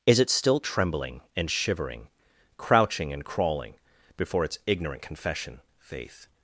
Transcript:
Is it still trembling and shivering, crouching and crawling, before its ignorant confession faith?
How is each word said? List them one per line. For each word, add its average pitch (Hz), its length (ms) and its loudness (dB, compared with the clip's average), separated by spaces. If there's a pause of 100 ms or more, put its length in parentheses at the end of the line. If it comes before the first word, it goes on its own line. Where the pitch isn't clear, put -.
Is 120 120 8
it 127 120 4
still 135 280 2
trembling 71 600 -2 (140)
and 85 140 -2
shivering, 67 580 -4 (500)
crouching 104 560 4
and 71 100 -6
crawling, 73 520 -2 (420)
before 92 260 0
its - 220 -4
ignorant 82 380 -2
confession - 580 -8 (180)
faith? - 520 -14 (140)